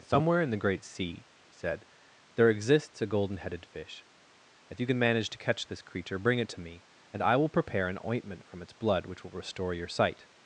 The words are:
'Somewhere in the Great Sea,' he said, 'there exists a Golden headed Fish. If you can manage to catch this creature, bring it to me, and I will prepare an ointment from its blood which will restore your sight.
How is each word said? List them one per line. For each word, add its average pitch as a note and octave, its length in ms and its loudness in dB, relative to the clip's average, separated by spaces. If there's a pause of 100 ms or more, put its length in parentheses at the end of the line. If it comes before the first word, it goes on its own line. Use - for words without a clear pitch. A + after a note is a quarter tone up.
'Somewhere E3 400 2
in D#3 80 0
the A2 80 0
Great G2 260 0
Sea,' - 440 -8 (160)
he - 80 -20
said, E2+ 340 -6 (480)
'there A#2 160 6
exists A2+ 540 2
a A2 40 -2
Golden G2+ 300 0
headed F2 300 -10
Fish. - 360 -14 (640)
If - 120 -14
you B2 80 0
can B2+ 100 2
manage A#2 320 4
to - 80 -10
catch - 300 -2
this - 160 -12
creature, F#2+ 340 -8
bring A#2+ 220 2
it A2+ 100 -2
to - 100 -10
me, E2+ 240 -14 (300)
and G2+ 80 -6
I A2+ 140 4
will D3+ 140 2
prepare G2+ 380 0
an F#2+ 160 -4
ointment G2+ 400 -6
from F2 200 -14
its - 100 -18
blood F#2+ 320 0
which F#2 180 -12
will F2+ 80 -14
restore F2+ 440 -6
your F2 140 -8
sight. - 360 0 (200)